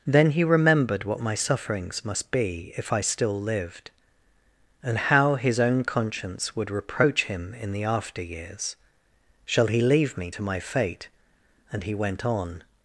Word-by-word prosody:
Then 150 +2 +7
he 170 +4 +2
remembered 160 -10 +5
what 105 +1 -4
my 110 -2 -3
sufferings 105 -7 -2
must - - -4
be 95 -10 -2
if - - -7
I - - +2
still 100 -1 0
lived, 100 -5 -5 0.9
and 115 -2 -2
how 140 +4 +5
his 125 -3 +1
own 125 +2 +3
conscience 110 -6 -3
would 105 -3 -4
reproach 135 +8 +2
him 95 0 -8
in 105 -3 -7
the 105 +1 -4
after 110 -4 -3
years, 85 -1 -8 0.7
shall 120 - +3
he 115 +2 +1
leave 140 +1 +4
me 90 -1 -7
to 90 +4 -10
my 95 -2 -3
fate, - - -3 0.6
and 105 -3 -6
he 105 -1 -4
went 100 +1 -4
on. 90 -7 -3
110 Hz, 165 wpm, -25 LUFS, 100-130 Hz, 0.9 s, Then